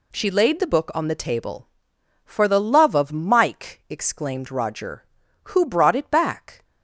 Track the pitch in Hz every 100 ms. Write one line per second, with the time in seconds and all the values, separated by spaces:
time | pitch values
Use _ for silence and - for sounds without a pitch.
0 | _ - 208 185 233 320 330 165 - 160
1 | 156 156 151 117 - - _ _ _ _
2 | _ _ _ - 208 196 214 285 302 160
3 | 143 151 170 233 165 - - - _ 151
4 | - - 143 131 127 131 113 110 98 73
5 | _ _ _ _ - 370 311 175 151 247
6 | - 311 294 104 - - _ _